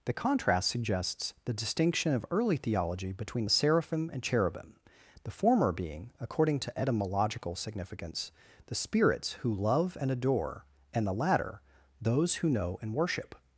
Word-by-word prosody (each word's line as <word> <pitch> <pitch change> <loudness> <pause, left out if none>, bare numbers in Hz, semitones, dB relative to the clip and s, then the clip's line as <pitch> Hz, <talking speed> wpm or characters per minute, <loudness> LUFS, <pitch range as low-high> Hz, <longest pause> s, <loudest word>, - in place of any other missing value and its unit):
The - - -1
contrast 100 - +2
suggests 110 -7 -2
the 125 - -2
distinction 160 +10 +1
of 120 -5 0
early 200 -2 +2
theology 95 -5 -2
between 110 +4 -5
the 105 - -3
seraphim 160 +4 +4
and 130 -3 -7
cherubim, - - -1 0.5
the - - -7
former 230 0 +4
being, 85 +5 -8
according 145 +4 +1
to 120 - -6
etymological 100 -6 -1
significance, 100 -4 -6 0.4
the - - -8
spirits - - +2
who 120 - 0
love 145 - +1
and 135 -2 -1
adore, 130 -1 -1 0.3
and 115 - +1
the 95 - -1
latter, - - 0 0.4
those 140 +10 +2
who 165 - +1
know 95 -9 -1
and 110 -1 -6
worship. 170 +4 -1
120 Hz, 150 wpm, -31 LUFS, 100-155 Hz, 0.5 s, seraphim